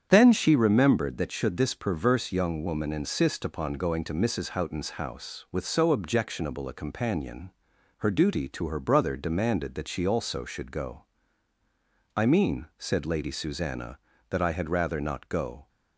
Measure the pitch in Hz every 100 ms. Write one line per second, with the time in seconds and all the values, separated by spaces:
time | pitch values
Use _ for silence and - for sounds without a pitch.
0 | _ 196 247 220 - 143 110 110 139 95
1 | 71 64 90 - 113 87 131 - 101 82
2 | 104 127 - 90 87 80 85 78 76 76
3 | 69 - 165 - 90 - 76 71 85 82
4 | 80 78 117 - 87 92 82 78 - -
5 | 69 58 - - - 90 - - 165 131
6 | 80 113 110 - 76 65 65 - 76 -
7 | 120 90 64 58 90 _ _ _ _ _
8 | 107 95 196 85 67 - 80 76 67 143
9 | 82 67 80 85 117 117 69 65 73 -
10 | 90 113 - 67 62 - 65 76 65 60
11 | _ _ _ _ _ _ _ _ _ _
12 | _ - 110 175 156 65 76 _ - 90
13 | 78 82 71 - 80 71 80 62 60 64
14 | _ _ _ 90 87 82 80 87 82 78
15 | 73 69 - 85 64 64 - _ _